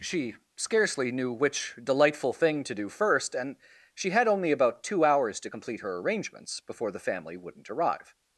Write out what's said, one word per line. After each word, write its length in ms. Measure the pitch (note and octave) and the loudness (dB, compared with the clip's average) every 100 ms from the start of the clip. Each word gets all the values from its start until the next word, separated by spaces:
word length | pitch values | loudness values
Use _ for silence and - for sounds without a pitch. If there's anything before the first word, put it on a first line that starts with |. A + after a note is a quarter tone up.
She 340 | G3 F3+ A#2+ - _ - | -2 -4 -4 -8 _ -10
scarcely 540 | - A3 G3+ - B2+ | 0 2 2 0 -2
knew 200 | B2+ B2+ | 0 -4
which 440 | A#2 C#3 - - - | 2 0 0 -8 -8
delightful 520 | A#2+ C3+ D3 D3 C3+ | 0 6 6 4 -2
thing 300 | - E3 D3+ | 2 2 2
to 120 | C3+ | -4
do 140 | G#2+ G#2 | -6 -6
first, 460 | - G#3 C#3+ - | 0 2 2 0
and 200 | C3 C3 B2+ - - _ | -6 -6 -10 -20 -20 _
she 160 | - F#3+ | -6 0
had 180 | G3+ A3+ | 2 2
only 240 | G3+ E3+ | 2 2
about 320 | C#3 B2 - | 4 4 2
two 220 | - G3+ | -4 2
hours 340 | D3+ C#3+ A#2 F2+ | 4 4 2 -4
to 100 | A2 | -10
complete 320 | A2 A2 G#2 | -10 -10 -8
her 160 | G#2 F2+ | -6 -4
arrangements 640 | B2+ G#3+ - - - - | -2 -4 -6 -12 -14 -12
before 300 | - - A2 | -12 -6 -4
the 100 | F#2 | -4
family 340 | - F#2 D#2 | -4 -6 -8
wouldn't 340 | F2+ F2 - - | -12 -14 -16 -10
arrive. 460 | A#2+ D#3+ D2+ - _ _ | -2 -2 -2 -10 _ _